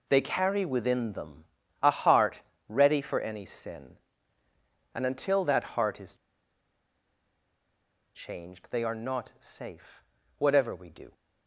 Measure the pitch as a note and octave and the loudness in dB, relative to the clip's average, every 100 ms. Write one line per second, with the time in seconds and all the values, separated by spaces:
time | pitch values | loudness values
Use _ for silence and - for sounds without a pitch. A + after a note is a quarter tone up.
0 | _ C3+ C#3 - F#3+ G3+ F3 B2+ A2+ B2+ | _ 2 2 -2 0 0 0 0 0 0
1 | A2+ F#2+ D#2 D2 - _ _ _ D3 - | -2 -6 -10 -14 -20 _ _ _ 2 4
2 | F3+ C3 G#2+ - _ _ - A2+ C#3+ D3 | 4 6 4 -2 _ _ -6 4 6 4
3 | - B2+ G#2+ G#2+ G2 - G2+ D#2+ C2 - | 0 -4 -2 -8 -12 -12 -12 -12 -14 -20
4 | _ _ _ _ _ _ _ _ _ - | _ _ _ _ _ _ _ _ _ -4
5 | B2+ C3 - G3 D#3+ C3 - - G#2+ G2 | -2 -2 0 2 4 2 0 -2 -2 -2
6 | F#2+ - _ _ _ _ _ _ _ _ | -16 -18 _ _ _ _ _ _ _ _
7 | _ _ _ _ _ _ _ _ _ _ | _ _ _ _ _ _ _ _ _ _
8 | _ - - F#2 F2 F2+ - A#2+ A#2 A2+ | _ -18 -12 -10 -12 -16 -6 -4 -2 -4
9 | A#2+ C3 - _ - - A#2+ E2 - - | -4 -6 -8 _ -18 -14 -14 -14 -20 -20
10 | _ _ _ _ C#3+ C#3+ B2 F2+ F2 D2+ | _ _ _ _ 4 4 2 -8 -12 -18
11 | B1+ _ _ _ | -20 _ _ _